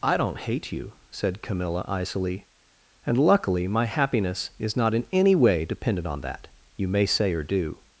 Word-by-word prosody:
"I - - +3
don't - - -2
hate - - -4
you," - - -8 0.2
said 100 +1 -3
Camilla 90 -2 -3
icily, 95 0 -3 0.6
"and 120 - +1
luckily 100 - +4
my 115 +4 +1
happiness 110 -8 0
is 110 -1 -3
not 115 -2 +2
in 115 +2 0
any 190 +1 +6
way 100 - +5
dependent 90 -1 -3
on 75 -3 -5
that 65 0 -8 0.3
you 95 - -3
may 100 +2 +3
say 100 -1 +2
or 80 -2 -2
do." 85 0 -2
100 Hz, 180 wpm, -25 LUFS, 90-115 Hz, 0.6 s, any